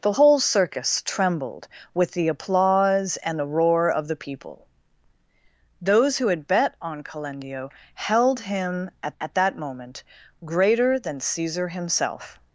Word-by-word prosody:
The 205 0 +1
whole 290 +5 +7
circus 195 - +2
trembled 175 -8 -2 0.3
with 180 0 +1
the 175 -3 0
applause 190 +3 +2
and 165 -1 -5
the 145 - -2
roar 165 +3 +2
of 155 -2 -2
the 160 - -3
people 140 -2 -13 1.2
Those 225 +9 +4
who 255 - 0
had 165 -7 -1
bet 185 - +2
on 155 -3 -8
Calendio 140 -3 -9 0.3
held 240 +4 +2
him, 185 -3 -4
at 150 - -7
at 155 - -7
that 190 +1 +1
moment, 130 -3 -10 0.4
greater 225 +10 +3
than 145 - -7
Caesar 165 +6 -2
himself. 170 - -3
180 Hz, 140 wpm, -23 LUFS, 155-195 Hz, 1.2 s, whole